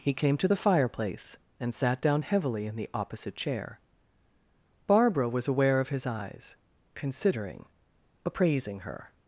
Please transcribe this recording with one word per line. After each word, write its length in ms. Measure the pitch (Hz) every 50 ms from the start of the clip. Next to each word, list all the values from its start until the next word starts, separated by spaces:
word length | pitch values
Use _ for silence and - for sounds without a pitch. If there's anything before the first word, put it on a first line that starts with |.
He 140 | _ 143 135
came 200 | - - 143 143
to 100 | 143 -
the 180 | 175 196 -
fireplace 760 | - 208 190 156 131 117 - - 113 98 - - - - - _ _ _ _ _
and 160 | 123 120 117
sat 260 | - 139 123 123 -
down 220 | - 151 147 147
heavily 440 | 147 - 196 202 165 135 113 104 107
in 100 | 107 107
the 120 | 113 104 - -
opposite 400 | 107 101 _ - - - 101 -
chair. 460 | - - 143 131 110 - - - _ _ _ _ _ _ _ _ _ _ _ _ _ _ _ _ _ _ _ _ _ _
Barbara 420 | - 202 214 240 240 185 147 123 120
was 200 | 120 123 120 -
aware 320 | 131 131 135 135 135 131
of 80 | 131 -
his 180 | 143 131 -
eyes, 480 | 127 113 107 104 - - - - - - _ _ _ _ _ _ _ _
considering, 720 | - - 139 131 - - 202 147 117 104 92 64 50 - - _ _ _ _ _ _ _ _ _ _ _
appraising 560 | 175 - - 190 170 147 135 - 107 101 98
her. 320 | 92 101 - - - - _ _ _